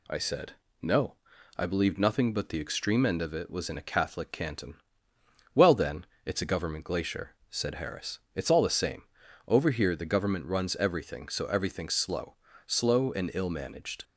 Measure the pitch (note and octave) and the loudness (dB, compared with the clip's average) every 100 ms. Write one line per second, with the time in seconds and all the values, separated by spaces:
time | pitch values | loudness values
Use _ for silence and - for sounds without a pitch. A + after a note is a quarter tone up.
0 | - D#2 - C#2 - - _ _ D2+ A#2 | -8 -6 -4 -6 -8 -16 _ _ 0 2
1 | - _ _ - - - F2 G2 G2+ E2+ | 0 _ _ -20 -14 -6 -2 2 2 4
2 | G#2 B2 A#2+ G#2+ F#2+ D#2+ D2 - - A2 | 2 2 0 0 -2 -6 -4 -2 2 2
3 | B2+ E2+ D#2+ D#2+ F2 F2+ E2+ E2+ - - | 2 0 -2 -4 -4 -6 -4 -6 -2 0
4 | E2 - D#2+ - D#2+ D2 B1 - _ _ | 0 -4 -8 -6 -6 -6 -12 -16 _ _
5 | _ _ _ _ _ B2+ F3 A2+ D2 D2+ | _ _ _ _ _ 8 8 8 2 -2
6 | - _ - - E2+ F2+ E2 D2+ D#2 F2 | -12 _ -6 -4 -2 -2 -2 -6 -4 -2
7 | E2 - - _ _ - D2 - - - | -2 -8 -12 _ _ -6 -6 -6 -8 -8
8 | - - _ - - E3 G#2+ - E2+ - | -10 -12 _ -4 4 4 4 2 -2 -6
9 | - _ - - - A#2+ D#3 A2+ F#2+ E2+ | -18 _ -20 -20 2 4 4 2 2 0
10 | E2 G2+ G2+ F#2+ C#2 F#2 F#2 - G2 E2+ | 0 2 2 -2 -2 -2 -2 0 0 0
11 | - B1 - - - G2+ F#2 - E2 - | -6 -12 -8 -6 -2 0 0 -4 -2 -2
12 | - F2 - _ _ - - - A#2+ B2 | 0 -4 -6 _ _ -20 -4 2 4 4
13 | C3 - F#2 F2+ F#2 D#2 C2+ - - - | 2 -2 -2 -2 -2 -4 -6 -10 -12 -12
14 | - | -14